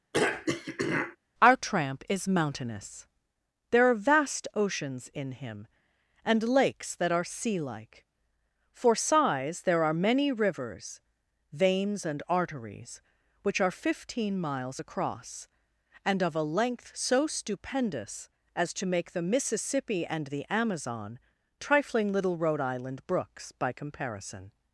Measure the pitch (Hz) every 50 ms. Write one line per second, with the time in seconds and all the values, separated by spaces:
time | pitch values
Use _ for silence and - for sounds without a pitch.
0 | _ _ - - - - - - - - - - - - - - - - - 139
1 | - - - _ _ _ _ _ 220 240 262 - - - - 180 147 135 135 -
2 | - - 202 185 - 196 190 175 160 143 135 - 135 117 113 107 - - - -
3 | - _ _ _ _ _ _ _ _ _ _ _ _ _ - 240 247 254 240 208
4 | 196 277 294 311 294 - - - - - _ 214 208 196 - - 156 139 131 127
5 | - - _ 151 135 135 127 - 139 120 110 101 104 _ _ _ _ _ _ _
6 | _ _ _ _ _ 202 226 226 220 226 254 269 247 151 - _ - - - _
7 | 175 175 175 175 175 - - - - 240 208 175 151 131 110 110 113 _ - -
8 | _ _ _ _ _ _ _ _ _ _ _ _ _ _ _ - - 240 220 -
9 | - - 311 311 294 214 151 135 131 147 170 - - 190 175 165 160 156 160 165
10 | 185 214 247 269 285 285 262 214 214 196 156 - 127 113 92 - - - - -
11 | _ _ _ _ _ _ _ _ _ _ - 147 190 190 185 190 196 208 208 196
12 | - 165 147 143 - - 175 180 175 - 160 131 113 107 104 104 117 - - -
13 | _ _ _ _ _ _ _ _ _ 202 196 - 196 185 - - - 311 320 -
14 | - - - 247 220 202 196 190 170 147 139 131 127 127 135 - - - - 202
15 | 170 131 98 120 120 - - - - _ _ _ _ _ _ _ _ _ _ -
16 | _ 190 196 185 180 170 151 160 156 151 156 196 233 247 247 - - - - -
17 | - - 254 254 302 302 - - - - 202 - - - 240 269 254 214 151 120
18 | 98 - - - - _ _ _ _ _ _ - 175 165 - - 202 185 180 175
19 | 170 - - 185 170 180 220 277 - - 226 196 - - - 269 - - 214 175
20 | 156 - 156 160 151 135 143 143 - _ 190 214 233 226 190 160 - 131 117 113
21 | 104 101 117 - _ _ _ _ _ _ _ _ - - 285 285 277 - - 233
22 | 208 202 196 196 190 185 175 160 165 160 151 147 139 127 127 127 123 131 135 131
23 | _ - 180 160 - _ _ - - - - _ 143 127 123 - 147 147 - -
24 | 147 123 110 98 - - - 98 92 98 _ _ _ _